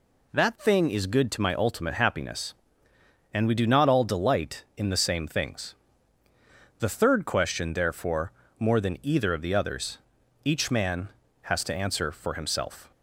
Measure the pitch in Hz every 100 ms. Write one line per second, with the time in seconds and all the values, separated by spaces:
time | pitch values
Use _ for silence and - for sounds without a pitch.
0 | _ _ _ 117 202 - 220 196 160 101
1 | 95 123 127 - 98 87 113 - 82 76
2 | 117 80 64 55 - - _ _ _ _
3 | _ _ _ 107 110 113 113 135 147 131
4 | 110 95 101 120 78 - _ - 104 90
5 | - 85 78 - 76 - - - _ _
6 | _ _ _ _ _ - - _ 113 -
7 | 233 254 - 101 87 - 82 82 85 -
8 | 87 80 82 _ _ _ 110 117 98 90
9 | 139 151 104 82 85 98 87 65 - -
10 | _ _ _ _ 139 156 - 120 92 87
11 | 98 _ _ _ - 85 - 85 98 -
12 | 78 - 87 78 76 - 62 - - _